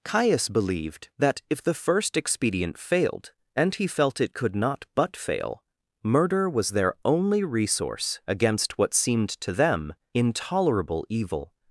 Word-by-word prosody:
Caius 225 +2 +3
believed 85 -7 -3
that 140 -2 +2
if 150 -2 -2
the 170 - +1
first 175 +3 +1
expedient 95 - 0
failed, 175 0 -1 0.2
and 180 +5 +2
he 200 -4 -1
felt 145 -6 +1
it - - 0
could 100 - -3
not 125 +7 -1
but - - +1
fail, - - -5 0.4
murder 185 - +3
was 110 - 0
their 100 -2 +1
only 195 +7 +3
resource 110 - -1
against 105 +3 +1
what - - +2
seemed 115 -4 +3
to - - -5
them 75 0 +1 0.2
intolerable 120 - 0
evil. 110 -3 -4
120 Hz, 145 wpm, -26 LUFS, -, 0.4 s, Caius